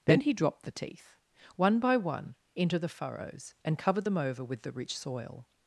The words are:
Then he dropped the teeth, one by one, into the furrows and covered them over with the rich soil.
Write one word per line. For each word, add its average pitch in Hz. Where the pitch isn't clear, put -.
Then 165
he 285
dropped 160
the -
teeth, -
one 202
by 254
one, 170
into 180
the 165
furrows -
and 156
covered 196
them 202
over 131
with 123
the 131
rich 127
soil. 123